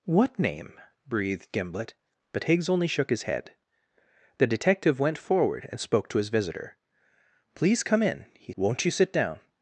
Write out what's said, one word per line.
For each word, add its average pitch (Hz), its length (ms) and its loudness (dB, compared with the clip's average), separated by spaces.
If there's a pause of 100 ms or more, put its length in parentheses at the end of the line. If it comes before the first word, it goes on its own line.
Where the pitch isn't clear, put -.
"What 196 340 2
name?" 82 340 -4 (320)
breathed 98 460 -2
Gimblet; 95 420 -4 (380)
but - 140 -4
Higgs 170 240 2
only 180 180 2
shook - 240 -2
his 113 120 0
head. - 300 -6 (840)
The 135 80 6
detective 143 520 2
went 151 200 0
forward 147 500 0
and - 100 -10
spoke - 300 0
to - 80 -2
his 104 120 0
visitor. 107 480 -4 (760)
"Please 202 300 2
come 220 180 2
in," 113 320 -2
he. - 220 -14
"Won't 104 300 0
you 175 60 2
sit - 200 0
down?" 95 280 -2 (220)